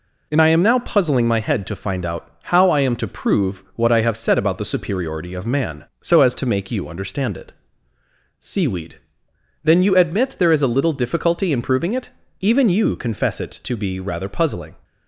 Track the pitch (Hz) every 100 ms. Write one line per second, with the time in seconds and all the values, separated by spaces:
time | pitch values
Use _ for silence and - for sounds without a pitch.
0 | _ _ _ 156 160 160 196 247 240 208
1 | 160 131 117 113 107 127 95 98 101 92
2 | 87 85 - _ - 175 190 147 135 117
3 | 110 - 240 135 95 90 _ - 117 113
4 | 113 107 - 165 98 92 101 123 - 95
5 | 82 80 87 90 101 139 95 76 - _
6 | - 165 131 - 127 101 98 110 73 85
7 | 95 151 127 85 - _ _ _ _ _
8 | _ _ _ _ - 202 151 92 78 -
9 | _ _ _ _ _ _ 151 175 190 185
10 | 165 180 262 - 175 156 135 120 160 135
11 | 123 165 170 175 190 127 - 131 170 254
12 | - _ _ _ 196 233 247 185 180 90
13 | 120 107 120 - 87 - - 117 98 92
14 | 92 85 98 - 160 101 78 - _ _